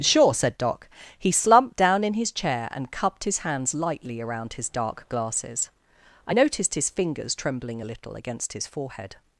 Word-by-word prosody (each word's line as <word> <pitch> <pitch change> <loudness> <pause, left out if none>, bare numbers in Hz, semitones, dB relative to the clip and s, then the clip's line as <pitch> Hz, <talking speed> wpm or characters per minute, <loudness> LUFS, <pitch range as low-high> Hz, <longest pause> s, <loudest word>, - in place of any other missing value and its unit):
"Sure," 310 -2 +7
said - - 0
Doc. - - -3 0.3
He 190 - +1
slumped 230 +8 +7
down 190 +2 +4
in 210 0 0
his 225 -1 -1
chair 120 - -2
and 130 -2 -8
cupped 195 -1 -2
his 200 -2 +1
hands 140 -4 -1
lightly 150 -7 -4
around 115 0 -7
his 125 -4 -4
dark 115 -3 -5
glasses. 115 -2 -2 0.6
I - - -1
noticed 250 - +3
his 150 -2 +1
fingers 170 -7 -2
trembling 125 -5 -6
a - - -9
little 115 +1 -12
against 120 -2 -6
his - - -5
forehead. 130 -10 -10
140 Hz, 180 wpm, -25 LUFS, 115-195 Hz, 0.6 s, Sure